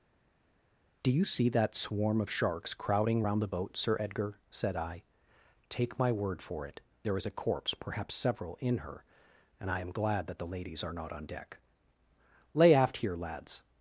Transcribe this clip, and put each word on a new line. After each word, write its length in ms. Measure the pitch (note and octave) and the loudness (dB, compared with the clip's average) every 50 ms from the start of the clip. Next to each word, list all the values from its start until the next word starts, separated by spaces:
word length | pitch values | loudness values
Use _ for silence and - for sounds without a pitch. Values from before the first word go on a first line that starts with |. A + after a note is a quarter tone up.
| _ _ _ _ _ _ _ _ _ _ _ _ _ _ _ _ _ _ _ _ | _ _ _ _ _ _ _ _ _ _ _ _ _ _ _ _ _ _ _ _
"Do 80 | - C3 | 0 2
you 140 | B2+ D#3 G3 | 2 4 4
see 240 | - - - A#2+ A#2+ | 4 4 4 4 4
that 240 | A2+ A#2 A2 - | 4 4 2 4
swarm 480 | - - - - G#2+ G2+ G#2+ G#2+ A2 A2 | 4 4 4 4 2 0 2 2 2 2
of 80 | G#2 - | 0 0
sharks 460 | - - A#2+ G2 E2+ E2 - - - | -2 0 0 0 0 -2 -4 -6 -6
crowding 480 | - - - G2+ G#2 G#2+ A2+ A2+ A#2 | -4 0 0 2 2 2 2 2 2
round 200 | G#2+ G#2 G#2 G#2+ | 2 0 0 0
the 140 | G#2 F#2+ | -2 -2
boat, 240 | F#2 F2 F#2+ - - | -2 -4 -4 -4 -2
Sir 220 | - - A#2 A2 G#2+ | -2 0 0 0 0
Edgar?" 380 | G#2+ G2+ - - G#2 G#2 G#2 _ _ _ | -2 -4 -2 -4 -4 -4 -6 _ _ _
said 280 | - - - G2+ F2+ | -4 -2 -2 -2 -2
I. 260 | E2+ E2 E2 E2+ E2+ _ _ _ _ _ _ _ _ _ _ _ _ _ _ | -2 -4 -6 -8 -12 _ _ _ _ _ _ _ _ _ _ _ _ _ _
"Take 300 | - - A#2+ A#2+ - - | -2 -2 -2 -2 0 0
my 120 | B2+ B2 | 2 2
word 300 | A#2 G2+ G2+ F#2+ F#2 - | 2 0 -2 -2 -4 -6
for 260 | - - F2+ D#2 C#2+ | -8 -8 -6 -6 -6
it, 140 | C#2+ - - _ _ _ _ | -8 -12 -16 _ _ _ _
there 160 | _ G#2+ G2 F#2+ | _ -2 -2 -2
is 80 | - | -2
a 40 | G2+ | -6
corpse 440 | - - - A#2 F#2+ D2 - - - | -8 -4 -2 -2 -2 0 -2 -6 -6
perhaps 400 | - - G2+ - G#2 G2+ - - | -6 -8 -8 -6 -6 -6 -2 0
several 420 | - - B2+ A#2+ - - E2 - - | 2 2 2 0 0 -6 -10 -8 -4
in 180 | B2+ B2 B2 - | -2 -2 -2 -2
her, 260 | D2 D2 - - _ _ _ _ _ _ _ _ _ _ _ _ | -4 -10 -14 -14 _ _ _ _ _ _ _ _ _ _ _ _
and 100 | - F#2 | -6 -4
I 100 | F#2 F#2 | -4 -4
am 120 | F2+ F2+ | -6 -6
glad 340 | F2+ A2 G#2 G#2+ G#2+ G2 E2+ | -4 -2 0 0 0 0 -2
that 120 | E2+ F2 - | -6 -8 -8
the 80 | F2 | -6
ladies 360 | E2+ F#2 F#2 F2 E2+ D#2+ - | -6 -6 -6 -8 -6 -4 -4
are 120 | - E2 E2 | -4 -4 -6
not 180 | E2 D#2+ - | -8 -8 -8
on 140 | - D2+ D#2 | -8 -10 -10
deck. 320 | - - - - _ - - _ _ _ _ _ _ _ _ _ _ _ _ _ _ _ _ _ _ _ | -10 -10 -12 -12 _ -20 -20 _ _ _ _ _ _ _ _ _ _ _ _ _ _ _ _ _ _ _
Lay 180 | D3 E3 F3 | 6 8 8
aft 240 | D#3 C3+ C3 - - | 10 8 6 4 2
here, 180 | - - G2+ F2 | -4 -4 -2 -2
lads 480 | E2+ F2 E2 D2+ C2+ - - - - _ _ _ _ | -4 -6 -6 -6 -8 -8 -10 -12 -12 _ _ _ _